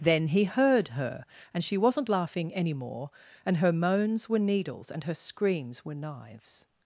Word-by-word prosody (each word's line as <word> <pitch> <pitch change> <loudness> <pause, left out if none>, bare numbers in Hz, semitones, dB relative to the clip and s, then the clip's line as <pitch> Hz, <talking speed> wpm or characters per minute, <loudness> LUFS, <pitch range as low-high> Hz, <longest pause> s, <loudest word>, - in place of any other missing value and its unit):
Then 160 0 +4
he 200 +6 +4
heard 255 +2 +4
her, 125 0 -6 0.3
and 175 0 -1
she 200 - -1
wasn't 250 +5 +3
laughing 175 -3 -1
any 170 -4 0
more, 135 +1 -8 0.3
and 185 -2 +2
her 175 +1 +4
moans 200 +7 +1
were 225 0 +2
needles 200 -5 -1
and 160 - -8
her 170 +3 -4
screams 160 -7 -3
were 150 - -8
knives. 125 -7 -12
175 Hz, 175 wpm, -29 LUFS, 150-200 Hz, 0.3 s, Then